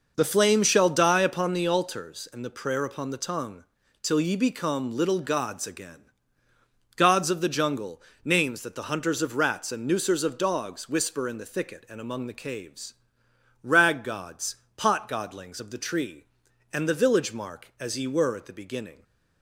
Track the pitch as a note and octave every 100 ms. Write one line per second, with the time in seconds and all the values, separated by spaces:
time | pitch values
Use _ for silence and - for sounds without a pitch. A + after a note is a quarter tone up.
0 | _ - D3+ G3 G#3 G#3+ G3+ G#3 F3+ D#3
1 | E3+ F3+ F#3 F3+ F3+ F3+ E3+ F3 F3+ G#2+
2 | E2 - - A#2+ B2 - C#3 C3 C#3 C#3+
3 | C3+ C3 - F3+ A#2+ F#2 _ _ _ _
4 | - D#3 E3 G3 B3 - E3 C#3 C3 A#2
5 | F3 F#3+ C#3 D3 A#2 F#2+ - F#2 F#2 D#2+
6 | _ _ _ _ _ _ _ _ _ -
7 | F3 F#3+ D#3+ F3+ E3+ C#3 D3+ C3+ G2+ E2
8 | - _ C#3+ F3 C#3+ A2+ A#2 A2 A2 D#3
9 | D#3 C#3 D3+ A#2+ D3 G2+ - A#2 A#2+ F#3
10 | - E3+ D3+ A#2+ F#3+ E3 G#2 F2+ - D#3
11 | - - B2 A2+ G2+ F#3 E3 - - A2
12 | A#2 B2+ A#2+ A2+ C#3+ A#2 E2+ - - _
13 | _ _ _ _ _ _ A#2+ E3 E3+ D3
14 | A#2 G#2+ F2 E2 - - _ - A3 F3+
15 | - A#2 G2+ F#2+ F#2 F2+ G#2+ A#2+ - E3+
16 | A#2+ - _ _ _ _ _ D3+ D#3+ D#3
17 | B3+ G#3 C#3+ A2+ G2 E2+ - _ B2 B2+
18 | C3 D3 D3 G#2 - F#2+ G2 B2+ G2+ D2
19 | _ _ _ _